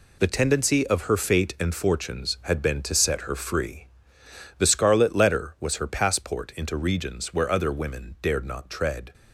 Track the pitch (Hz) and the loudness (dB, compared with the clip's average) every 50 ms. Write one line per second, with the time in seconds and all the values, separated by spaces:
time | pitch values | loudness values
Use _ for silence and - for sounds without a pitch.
0 | - _ - - 98 90 - - 131 135 143 143 135 - 143 139 135 - 101 87 | -20 _ -2 -2 -2 0 2 0 4 4 4 2 4 2 2 2 4 2 0 0
1 | - - 110 98 - - 101 92 95 - - - 87 85 85 - - 98 85 78 | 2 0 0 0 4 2 4 4 4 0 -2 -2 -2 -2 -2 0 2 2 2 0
2 | - - 60 64 65 - - - - - 85 76 73 78 71 71 69 - - - | -2 -10 -10 -8 -6 -6 -6 -6 -2 -2 -2 0 0 0 -2 -2 -6 -2 0 0
3 | - - 71 - - - 69 65 - - 90 80 62 58 - - - - - - | 2 0 0 -4 -4 -8 -8 -6 -6 -2 -2 -2 -2 -2 -10 -16 -20 -20 -20 -20
4 | _ _ _ _ - - - - - - - - 95 - - - 110 104 107 110 | _ _ _ _ -20 -20 -20 -20 -20 -20 -2 2 4 4 4 4 6 6 6 6
5 | 117 - - 101 107 104 82 67 - - - _ 80 76 - - 73 71 - - | 4 4 4 4 4 4 4 0 -4 -8 -10 _ -6 -6 -4 -4 -4 -6 -2 0
6 | 101 98 92 - - - - 60 - - - - 80 - 80 73 76 90 95 90 | 0 0 0 -2 -4 -4 -6 -6 -6 -8 -8 -8 -6 -4 -4 -2 0 0 0 0
7 | - 65 62 60 - - - 82 80 - 90 95 87 76 71 73 78 73 65 64 | -2 -6 -8 -8 -12 -4 -2 -2 0 0 0 0 0 -2 -2 -2 -6 -6 -6 -10
8 | 62 60 65 - - 80 76 65 64 65 62 64 - - - - 82 78 67 62 | -12 -14 -14 -4 -2 -2 -2 -2 -4 -6 -10 -10 -12 -14 -6 -4 -4 -4 -4 -6
9 | 62 - _ _ - _ | -12 -16 _ _ -20 _